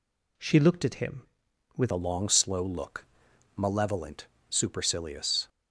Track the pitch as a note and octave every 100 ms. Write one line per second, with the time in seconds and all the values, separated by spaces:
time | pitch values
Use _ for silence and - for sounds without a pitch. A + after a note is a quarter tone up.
0 | _ _ _ _ - D#3 D3+ - B2+ -
1 | - C#3 - _ _ _ _ - B2 F2+
2 | F2+ F2 G2+ - - F#2 F#2 E2+ - -
3 | _ _ _ _ _ - G2+ G2+ G#2 G2
4 | D2+ D2 - _ _ - A2 - - F2+
5 | E2 C#2+ - - - _ _